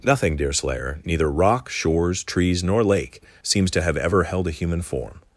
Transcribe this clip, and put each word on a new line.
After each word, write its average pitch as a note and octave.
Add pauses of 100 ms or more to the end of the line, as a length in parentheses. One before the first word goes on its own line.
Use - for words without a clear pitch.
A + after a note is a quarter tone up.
"Nothing, A#2
Deerslayer. C#2
Neither D#2+
rock, G2+
shores, E2+
trees, F2+
nor G2+
lake G2 (200)
seems F#2+
to E2
have E2
ever E2+
held F2
a D#2+
human E2+
form." B1 (160)